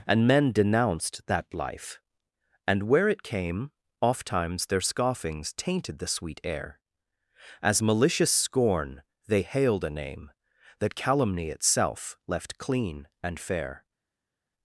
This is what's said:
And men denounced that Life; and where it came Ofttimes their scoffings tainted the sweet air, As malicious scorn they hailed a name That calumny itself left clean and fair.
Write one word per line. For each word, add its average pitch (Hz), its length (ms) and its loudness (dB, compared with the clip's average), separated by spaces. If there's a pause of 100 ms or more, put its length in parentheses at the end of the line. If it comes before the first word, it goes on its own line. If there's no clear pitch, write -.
And 113 200 4
men 139 240 6
denounced 104 760 2
that 87 260 -2
Life; - 460 -8 (680)
and 98 160 2
where 151 260 4
it 208 140 -2
came 95 480 -4 (300)
Ofttimes 92 640 0
their 95 160 0
scoffings 82 720 -2
tainted 175 460 -6
the 87 80 -6
sweet - 360 -6
air, 76 360 -6 (840)
As 107 220 2
malicious 110 500 4
scorn 82 720 0 (240)
they 101 140 2
hailed 117 420 0
a 80 60 -4
name 73 420 -8 (480)
That 107 160 -2
calumny 104 540 0
itself - 680 -2 (100)
left - 300 -4
clean 92 500 -4 (140)
and 87 180 -6
fair. 73 460 -6 (800)